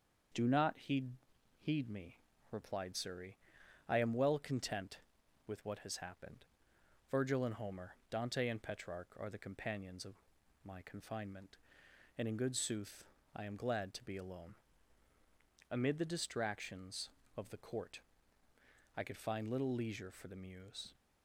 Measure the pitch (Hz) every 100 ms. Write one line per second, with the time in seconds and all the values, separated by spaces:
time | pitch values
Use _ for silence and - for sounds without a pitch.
0 | _ _ _ - 120 139 156 - - 139
1 | 127 127 _ _ _ _ - 156 120 104
2 | 87 - _ _ - 107 - 101 92 92
3 | 95 90 92 104 - - - - - 117
4 | 117 117 139 147 - 131 - 104 92 -
5 | - _ _ _ - 104 107 104 101 -
6 | 90 - - - - _ _ _ - -
7 | _ 135 135 135 123 107 104 95 90 -
8 | _ 113 120 135 123 113 - 104 - 90
9 | 90 - 104 98 101 95 113 104 95 92
10 | 98 95 _ _ _ _ 98 92 - 104
11 | - 110 101 98 98 - - - - -
12 | - - 113 110 127 127 - 110 101 -
13 | - - _ - 104 104 123 113 95 -
14 | - 95 92 87 85 104 _ _ _ -
15 | - _ - _ _ _ - 123 127 151
16 | 165 170 - 123 110 101 - 95 92 -
17 | - - - - 98 104 - 113 90 -
18 | _ _ _ _ _ _ - - - -
19 | 101 101 - 110 107 127 135 123 113 98
20 | 92 - 92 95 95 92 95 - - -
21 | _ _